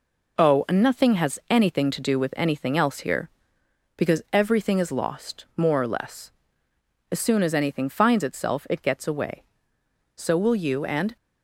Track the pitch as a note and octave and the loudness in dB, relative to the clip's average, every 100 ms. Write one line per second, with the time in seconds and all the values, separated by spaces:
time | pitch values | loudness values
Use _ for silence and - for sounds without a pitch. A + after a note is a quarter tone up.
0 | _ _ _ - D#3 C#3 - F#3 B3+ B3+ | _ _ _ 4 6 6 2 2 2 4
1 | B3+ G3 D3 - _ A#3 G3 - C#3 C3+ | 2 4 0 -2 _ 2 2 2 -2 -2
2 | C#3 C3+ C3 - E3 D3 B2+ D3+ C#3+ - | -2 0 -2 -2 -2 -2 -2 0 0 -2
3 | - D2+ - _ _ _ _ _ _ - | -4 -4 -6 _ _ _ _ _ _ -4
4 | E3+ D#3+ - G3+ G#3 A3+ G3 F#3+ F3 B2+ | 0 0 0 0 2 0 0 -2 -2 -4
5 | - C#3 - - - - E3 D3 A#2+ G2 | -4 -8 -16 -18 -10 0 2 2 0 -4
6 | - - - _ _ _ _ _ _ _ | -8 -14 -20 _ _ _ _ _ _ _
7 | _ F3+ - A3 E3+ D#3 C#3+ - C3+ - | _ -4 0 0 2 0 -2 -4 -8 2
8 | A3 A3+ D3+ - - B2+ - F3 - C3+ | 2 4 -2 -4 -4 -4 -4 -4 -2 -4
9 | - D3 A2+ - _ _ _ _ _ _ | -6 -6 -8 -10 _ _ _ _ _ _
10 | _ - - E3+ G#3+ A3+ D#3+ C3 D3+ D3 | _ -10 -2 0 0 0 -2 -4 -2 -2
11 | G3+ - _ _ | -4 -8 _ _